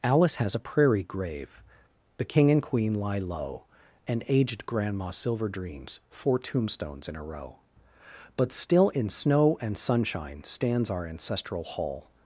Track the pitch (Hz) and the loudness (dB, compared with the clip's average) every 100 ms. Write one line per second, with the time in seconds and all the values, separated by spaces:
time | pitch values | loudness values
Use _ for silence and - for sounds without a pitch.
0 | 127 143 175 - 107 110 - - 147 104 | 4 4 4 2 0 -2 -2 4 4 4
1 | 90 95 90 73 67 - - _ _ _ | -2 -6 -6 -6 -12 -16 -20 _ _ _
2 | _ - - 151 147 151 - 120 110 104 | _ -8 0 4 6 4 2 -2 0 -2
3 | 101 101 90 82 69 65 _ _ _ _ | -2 -4 -4 -6 -6 -10 _ _ _ _
4 | - 117 - 135 127 110 - 117 104 98 | -6 -4 2 2 2 -2 -4 -2 -2 -2
5 | 92 - 123 113 110 95 90 69 - - | -4 -4 -2 -2 -4 -4 -8 -10 -10 -10
6 | _ - 143 127 - 131 110 - 80 71 | _ -4 0 0 0 -2 -2 -4 -6 -8
7 | 80 78 78 76 67 - _ _ _ _ | -10 -10 -10 -10 -12 -16 _ _ _ _
8 | - - - - 127 - - 175 196 143 | -20 -20 -10 -2 2 2 4 4 4 2
9 | 107 - 147 143 151 165 110 101 - 120 | 0 2 4 4 4 2 -4 2 2 4
10 | 110 87 76 73 - - 123 120 110 92 | 0 -4 -8 -12 -4 -2 0 0 -2 -4
11 | 82 80 - 104 - 90 80 - 78 67 | -6 -4 -2 -2 -2 -8 -6 -6 -4 -6
12 | - _ | -14 _